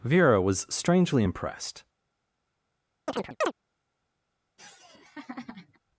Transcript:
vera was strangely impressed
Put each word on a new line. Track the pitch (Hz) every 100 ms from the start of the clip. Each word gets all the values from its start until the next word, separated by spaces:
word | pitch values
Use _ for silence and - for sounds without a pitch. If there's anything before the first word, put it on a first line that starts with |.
vera | 117 175 156 104
was | 92 95 -
strangely | - - 180 175 135
impressed | 98 - 78 - - - _ _ _ _ _ _ _ _ _ _ _ _ - 269 - - 494 - _ _ _ _ _ _ _ _ _ _ - - - - _ 302 - 254 233 202 160 _ _